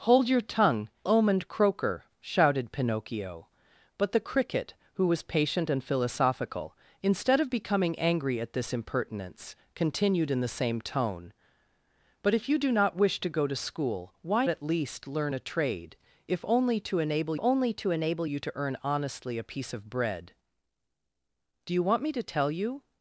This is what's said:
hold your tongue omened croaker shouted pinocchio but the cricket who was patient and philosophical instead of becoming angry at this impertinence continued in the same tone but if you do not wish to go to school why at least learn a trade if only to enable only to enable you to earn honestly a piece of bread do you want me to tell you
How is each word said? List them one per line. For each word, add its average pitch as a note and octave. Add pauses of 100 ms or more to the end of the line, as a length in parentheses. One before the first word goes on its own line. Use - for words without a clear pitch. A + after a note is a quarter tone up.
hold B3
your B3+
tongue D3 (180)
omened G#3
croaker G#2 (180)
shouted C#3+
pinocchio G#2+ (520)
but G3+
the G#3+
cricket - (220)
who F#3
was E3+
patient D3+
and C3+
philosophical B2 (280)
instead G3+
of D4
becoming G3
angry C#3
at A#2
this B2
impertinence A2+ (200)
continued E3+
in B2+
the B2
same A#2
tone F#2+ (880)
but G3+
if A3+
you D4
do C4+
not G3+
wish G3
to E3
go C#3+
to C3+
school G#2+
why G#3
at D#3
least D#3
learn D3
a C3
trade G#2 (320)
if -
only A#3+
to F3+
enable D#3
only B3+
to F#3
enable E3
you C#3+
to -
earn C#3
honestly C#3
a A2+
piece -
of G#2+
bread G#2+ (1300)
do F3
you F3
want G3
me D4+
to B3
tell D3
you G#3+ (160)